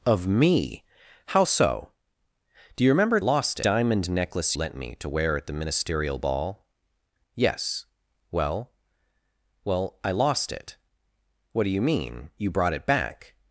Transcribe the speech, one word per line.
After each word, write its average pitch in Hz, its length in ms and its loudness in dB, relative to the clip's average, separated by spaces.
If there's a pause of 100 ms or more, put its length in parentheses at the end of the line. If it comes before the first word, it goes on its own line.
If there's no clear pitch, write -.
"Of 92 220 2
me! 101 560 2 (440)
How 190 160 4
so?" 67 480 2 (840)
"Do - 80 2
you 131 80 8
remember 214 280 4
lost 135 420 0
diamond 107 480 2
necklace 90 460 -2
lent 80 200 -4
me 64 240 -10
to 76 100 -6
wear 78 280 0
at 71 100 -8
the 73 60 -8
ministerial 76 680 -4
ball?" 71 460 -4 (720)
"Yes. - 500 -4 (460)
Well?" 85 400 -4 (960)
"Well, 95 380 -2
I 98 80 0
lost 127 420 -2
it." - 240 -14 (760)
"What 113 100 0
do 101 60 0
you 95 120 0
mean? 76 560 -2
You 101 140 -2
brought 87 220 0
it - 140 -6
back." 110 480 -4 (160)